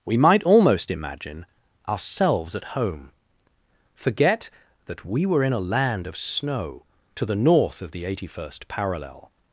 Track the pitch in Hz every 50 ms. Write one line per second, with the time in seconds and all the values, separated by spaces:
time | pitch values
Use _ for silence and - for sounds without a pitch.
0 | _ 87 113 120 143 165 196 214 - 170 202 233 208 143 101 90 - - 92 78
1 | 78 73 69 - - 76 76 80 87 _ _ _ _ _ _ _ _ - 107 104
2 | - - - - 196 175 123 90 80 82 - 98 - - - 139 120 98 80 73
3 | 67 65 _ _ _ _ _ _ _ _ _ _ _ _ _ _ _ _ _ -
4 | - 127 104 - 147 175 214 233 - - _ _ _ _ _ _ _ - 90 -
5 | - 87 101 139 185 196 180 143 135 135 127 107 92 90 104 127 135 131 113 98
6 | 85 87 85 - - - - - 143 143 143 120 90 73 65 65 _ _ _ _
7 | _ _ _ - 120 101 104 101 117 156 175 156 107 82 - - 95 82 - 90
8 | 87 92 98 - 95 82 - - 78 73 - - - _ - - 104 98 90 80
9 | 71 67 65 65 - _ _ _ _ _